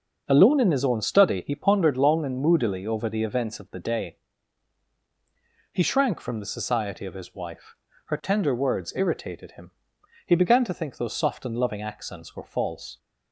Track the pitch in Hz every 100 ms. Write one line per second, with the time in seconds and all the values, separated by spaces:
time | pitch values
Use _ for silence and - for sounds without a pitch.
0 | _ _ - 139 214 294 214 139 131 117
1 | - - 175 95 - 143 - 202 165 127
2 | 143 160 143 127 147 170 117 95 101 110
3 | 110 110 110 127 113 - 85 92 113 117
4 | 90 _ _ _ _ _ _ _ _ _
5 | _ _ _ _ _ _ _ - - 269
6 | 269 165 - 113 101 - - 117 104 95
7 | 98 92 90 98 87 85 - - _ _
8 | - 147 - 208 165 120 135 104 87 -
9 | 190 - 98 85 90 - 87 _ _ _
10 | _ _ _ 170 180 247 254 - 143 -
11 | 117 - 147 - 123 113 123 104 107 -
12 | - 85 87 - - - 104 82 - -
13 | _ _ _